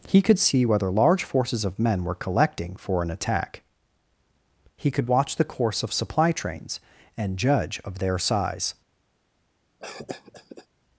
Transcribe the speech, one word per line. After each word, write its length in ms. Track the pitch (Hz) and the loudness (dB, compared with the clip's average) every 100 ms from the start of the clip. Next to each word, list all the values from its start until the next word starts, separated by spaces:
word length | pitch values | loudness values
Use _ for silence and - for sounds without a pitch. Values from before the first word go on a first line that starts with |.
| - | 6
He 140 | 196 | 4
could 180 | 196 214 | 6 4
see 260 | - 131 | 4 2
whether 260 | 120 104 95 | 4 2 2
large 340 | 98 127 185 | 4 4 4
forces 400 | - 135 120 113 | 0 0 0 -2
of 160 | 104 92 | -4 0
men 240 | 117 95 | 0 2
were 120 | 87 87 | -2 -4
collecting 600 | - 95 156 - 87 92 | -2 2 2 0 -8 -8
for 260 | - 92 | -2 -2
an 80 | 85 | -2
attack. 520 | 82 - 101 - - _ _ _ _ _ _ _ _ _ _ _ _ | -4 -2 -2 -4 -12 _ _ _ _ _ _ _ _ _ _ _ _
He 160 | 147 | -2
could 160 | 139 120 | 0 2
watch 280 | 123 - - | 2 2 -2
the 80 | |
course 400 | 156 - 117 - | -2 0 -2 -2
of 100 | 113 | -4
supply 380 | - 107 - 165 | -4 -2 0 0
trains, 480 | 165 90 80 - - _ _ _ - | 0 -6 -8 -12 -14 _ _ _ -6
and 200 | 101 95 | -4 0
judge 440 | 123 139 82 - | 2 2 0 -8
of 160 | 101 90 | -10 -4
their 180 | 95 92 | -2 -2
size. 580 | - 107 92 90 - - _ _ _ _ _ _ _ _ _ _ - - - - - - _ - _ _ _ | 0 0 -2 -4 -8 -10 _ _ _ _ _ _ _ _ _ _ -18 -16 -14 -14 -16 -20 _ -20 _ _ _